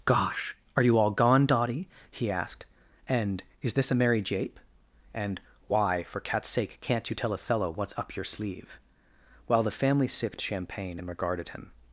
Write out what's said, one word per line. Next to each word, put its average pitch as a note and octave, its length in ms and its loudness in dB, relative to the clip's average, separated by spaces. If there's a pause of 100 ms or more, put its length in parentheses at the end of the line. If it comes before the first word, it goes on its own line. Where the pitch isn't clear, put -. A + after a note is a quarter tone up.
"Gosh! - 500 0 (200)
are C3+ 60 4
you A#2+ 160 6
all G#2+ 140 6
gone B2 340 6
dotty?" B2 420 0 (220)
he A2 220 -2
asked. - 340 -6 (420)
And G#2 360 0 (180)
"Is A#2 120 -2
this - 180 2
a C3+ 40 4
merry A#2+ 260 4
jape?" G2 380 -4 (540)
And G2+ 260 -4 (280)
"Why, F#2+ 360 2
for - 160 -8
cat's - 300 -2
sake, - 320 -2
can't - 280 -2
you A2+ 60 -2
tell A2 180 -2
a F#2 40 -4
fellow G#2 320 -2
what's F#2+ 280 -6
up - 180 -8
your F#2+ 100 -6
sleeve?" - 540 -8 (680)
While A2+ 180 4
the G#2+ 80 0
family C#3 360 2
sipped - 340 -2
champagne F#2 580 -6
and F2+ 120 -8
regarded F2 400 -4
him. - 240 -14 (200)